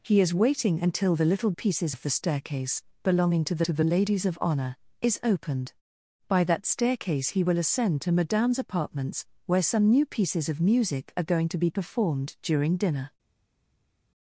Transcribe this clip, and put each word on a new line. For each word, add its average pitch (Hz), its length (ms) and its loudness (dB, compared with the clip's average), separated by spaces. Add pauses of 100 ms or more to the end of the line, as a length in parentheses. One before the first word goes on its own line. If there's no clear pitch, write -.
"He 202 160 4
is 175 140 2
waiting 202 480 0
until 175 340 2
the 156 140 2
little 196 240 0
pieces 165 420 -2
of 123 100 -10
the - 80 -6
staircase, 139 720 -4 (200)
belonging 175 420 2
to 175 100 -4
the 160 120 0
to 165 100 0
the 156 120 2
ladies 190 420 0
of 175 140 -2
honor, 135 360 -2 (240)
is 233 220 -2
opened; 143 500 -2 (540)
by 185 160 2
that 170 240 0
staircase 190 640 -2
he 185 140 0
will 170 160 2
ascend 170 420 0
to 175 120 -2
Madame's 220 460 0
apartments, 147 680 -4 (180)
where 180 180 2
some 208 280 2
new 277 160 4
pieces 165 420 -2
of 156 140 -2
music 190 520 0
are 170 140 -4
going 165 200 2
to 165 100 -4
be 170 100 2
performed 160 720 -2
during 156 380 0
dinner." 143 340 -2 (1200)